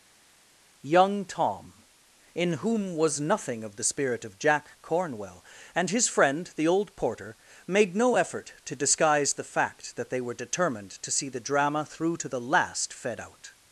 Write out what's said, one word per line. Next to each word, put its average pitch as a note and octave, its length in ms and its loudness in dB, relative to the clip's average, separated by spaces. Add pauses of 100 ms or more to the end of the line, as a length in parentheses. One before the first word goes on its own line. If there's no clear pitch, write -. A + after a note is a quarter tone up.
(800)
Young F#3 440 4
Tom, F#2+ 600 -4 (500)
in E3+ 180 0
whom F#3+ 420 -2
was D3+ 240 2
nothing D3 440 -2
of G#2 140 -12
the A#2 60 -6
spirit B2+ 400 -2
of G2+ 140 -14
Jack D3+ 460 0
Cornwell, A2 600 -4 (300)
and E3+ 160 0
his A3+ 180 2
friend D#3 480 2
the D#3+ 120 2
old F#3+ 280 2
porter A2 400 -4 (300)
made F#3 300 2
no A#3+ 200 4
effort D#3+ 380 -2 (120)
to D3 100 -8
disguise C#3+ 580 4
the B2+ 100 -8
fact - 520 -4
that A#2+ 140 -8
they B2+ 120 -2
were A#2+ 140 -6
determined A#2 560 -4
to - 180 -14
see C#3 200 -2
the B2 100 -8
drama C#3+ 440 0
through E3 340 -4
to D3 100 -8
the B2+ 140 -4
last B2 520 0
fed - 260 -8
out. - 340 -18 (180)